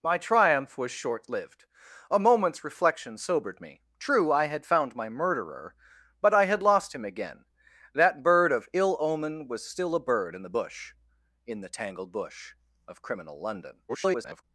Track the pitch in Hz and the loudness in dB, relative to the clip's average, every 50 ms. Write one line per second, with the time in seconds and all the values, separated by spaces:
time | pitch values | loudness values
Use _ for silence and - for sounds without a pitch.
0 | - 165 175 175 - - 226 233 202 180 151 139 139 - - - 127 123 - - | -2 -2 -2 -2 -2 2 4 4 6 6 4 2 0 -6 -6 -6 -6 -6 -6 -6
1 | - 127 117 110 _ - 120 101 85 - _ _ _ _ _ _ - - - - | -4 -4 -4 -4 _ -6 -6 -6 -6 -8 _ _ _ _ _ _ -20 -20 -20 -20
2 | - _ - 202 196 233 240 220 196 175 - - - 147 - - 180 165 156 - | -4 _ 0 4 6 6 6 6 4 0 -2 -4 -12 -12 -4 2 2 2 2 2
3 | - 123 110 107 - - 180 151 - 101 90 _ 87 78 69 _ _ _ _ _ | -12 -14 -12 -10 -2 0 0 0 0 -4 -12 _ -16 -18 -18 _ _ _ _ _
4 | - - 285 233 175 151 143 147 151 147 151 147 - - 175 160 147 127 110 120 | -2 0 2 2 4 4 4 2 2 0 -2 -8 0 2 2 2 2 0 -4 -8
5 | 110 110 113 131 165 185 170 123 95 80 69 64 76 - _ _ _ _ - - | -8 -8 -6 -4 -2 -2 -2 -2 -4 -8 -12 -14 -14 -16 _ _ _ _ -20 -20
6 | _ _ _ _ - 208 208 208 202 185 208 196 196 202 202 196 - - - 135 | _ _ _ _ 2 4 6 6 4 4 0 2 4 4 4 4 2 -2 -12 -10
7 | 107 101 95 110 98 82 - - _ _ _ _ _ _ _ _ - _ _ 139 | -10 -10 -8 -8 -8 -8 -10 -16 _ _ _ _ _ _ _ _ -20 _ _ 4
8 | 165 185 - 147 131 170 175 175 175 165 135 113 - - - 180 190 190 175 - | 4 4 4 2 2 4 6 6 6 4 2 0 -2 -2 -2 0 0 0 0 0
9 | 151 156 160 156 156 156 156 156 151 123 120 110 - - - - 180 170 165 165 | 0 -2 0 -2 -4 -6 -8 -10 -8 -8 -8 -8 -8 -10 -6 -6 -4 -2 -2 -2
10 | - - 123 110 95 85 85 95 95 90 92 117 95 - - - - - _ _ | 0 0 0 0 0 -4 -8 -12 -14 -4 -4 -4 -4 -4 -10 -16 -18 -18 _ _
11 | _ _ _ _ _ _ _ _ _ 120 110 104 95 90 - - 113 98 92 90 | _ _ _ _ _ _ _ _ _ -12 -10 -10 -10 -14 -10 -10 -10 -10 -8 -10
12 | 95 90 90 107 92 - - - - - - _ _ _ _ _ _ - 90 - | -12 -8 -8 -8 -8 -8 -12 -18 -20 -20 -20 _ _ _ _ _ _ -20 -20 -18
13 | - - 123 95 82 78 73 73 85 107 107 95 76 69 - _ _ - 123 - | -10 -10 -10 -10 -10 -16 -14 -10 -8 -8 -8 -8 -12 -16 -20 _ _ -12 -10 -4
14 | - - - 120 104 - - _ _ _ | -2 -2 -2 -2 -6 -10 -18 _ _ _